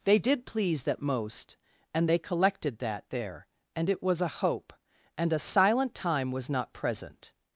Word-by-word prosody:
They 205 +2 +7
did 255 +2 +1
please 180 - 0
that - - -1
most 125 -7 -3 0.4
and 165 +1 +2
they 165 - +6
collected 175 - +1
that 110 -4 -4
there 115 -8 -5 0.3
and 165 +1 -1
it 195 -1 +1
was 180 -2 +1
a 175 -4 -2
hope - - -1 0.4
and 170 +1 0
a 160 - +3
silent 215 - +4
time 140 -8 0
was 130 0 -4
not 130 -3 -2
present. - - -5
165 Hz, 175 wpm, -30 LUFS, 130-195 Hz, 0.4 s, They